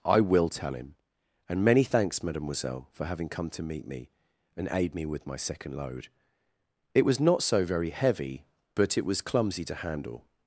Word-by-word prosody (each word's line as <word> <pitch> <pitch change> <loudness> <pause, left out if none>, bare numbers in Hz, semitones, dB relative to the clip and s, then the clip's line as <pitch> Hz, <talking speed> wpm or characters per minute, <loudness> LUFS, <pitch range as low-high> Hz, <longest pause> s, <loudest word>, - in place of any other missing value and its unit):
"I 105 - +6
will 90 -5 +5
tell 70 - -5
him, 65 +3 -12 0.5
and 90 +2 -1
many 120 +5 +8
thanks, 110 -10 +1
Mademoiselle, 70 -6 -4
for - - -7
having 85 0 -5
come 85 -1 -6
to 90 - -9
meet 80 -1 -7
me 60 -1 -11 0.5
and - - -5
aid 90 -1 0
me 85 -3 -5
with 75 -1 -6
my - - -7
second 70 - -6
load. 65 -3 -8 0.9
It 135 - +7
was 135 -1 +3
not 170 +4 +5
so 95 - +4
very 85 -2 -1
heavy, 75 - -1 0.3
but - - +3
it - - 0
was 100 +1 0
clumsy 100 -7 0
to - - -6
handle." 75 -8 -8
85 Hz, 190 wpm, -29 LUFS, 70-95 Hz, 0.9 s, many